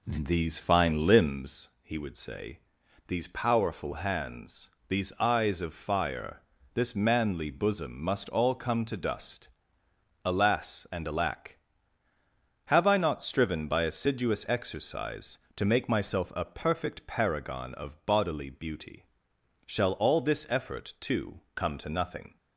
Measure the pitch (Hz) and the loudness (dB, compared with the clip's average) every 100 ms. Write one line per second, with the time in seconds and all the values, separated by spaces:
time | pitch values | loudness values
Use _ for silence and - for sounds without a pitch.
0 | - 73 76 85 82 - - 87 85 78 | -4 -4 0 2 2 0 4 6 6 4
1 | 82 110 78 69 65 - - _ _ 78 | 6 6 6 -2 -6 -8 -10 _ _ -8
2 | 71 - - 50 52 - _ _ _ _ | -8 -10 -12 -10 -12 -14 _ _ _ _
3 | - 90 78 - 117 117 92 - 73 73 | -6 -6 -6 -4 2 2 2 -2 -8 -4
4 | 98 87 65 60 52 - - _ _ 98 | -2 -2 -4 -10 -14 -14 -16 _ _ -2
5 | 95 - 117 120 110 87 82 - - 98 | -2 -2 0 2 2 0 -4 -8 -2 -2
6 | 76 62 52 - _ _ - - 123 101 | 0 -4 -8 -12 _ _ -6 -2 0 2
7 | 110 120 110 85 78 69 104 101 69 62 | 2 4 2 0 -4 0 0 0 -8 -4
8 | 85 101 - 104 123 123 123 117 113 98 | -2 -2 -2 0 0 0 -2 -2 -2 -4
9 | 78 60 - - - _ _ _ _ _ | -4 -4 -6 -8 -16 _ _ _ _ _
10 | _ _ 92 90 104 87 - - - 87 | _ _ -2 4 4 2 -2 -6 -6 -6
11 | 78 78 82 - - - _ _ _ _ | -4 0 -2 -4 -14 -20 _ _ _ _
12 | _ _ _ _ _ _ - 156 185 202 | _ _ _ _ _ _ 4 4 6 4
13 | 165 123 - - 110 82 78 80 82 - | 2 0 0 2 2 2 0 0 2 2
14 | 143 127 120 104 - 120 - 76 - - | 0 0 0 0 0 -2 -4 -8 -6 -6
15 | 53 53 - - _ - 101 123 123 110 | -8 -8 -10 -12 _ -2 2 2 4 2
16 | 101 98 90 - 87 - 165 165 - - | 4 0 0 -4 -6 -2 0 0 -4 -8
17 | - - 107 76 67 65 64 62 73 - | -8 0 0 0 -4 -8 -8 -10 -10 -8
18 | - 104 87 76 69 65 80 78 - - | 2 2 2 -4 -8 -8 -8 -8 -12 -18
19 | _ _ _ _ _ _ - - 95 95 | _ _ _ _ _ _ -6 0 0 4
20 | 113 160 135 147 - 127 - - - - | 2 4 2 0 0 -2 -2 -10 -10 -12
21 | - 110 57 - _ - 87 71 73 85 | -2 -2 -2 -12 _ -4 -2 -2 -4 -2
22 | 87 - - _ _ | -2 -6 -14 _ _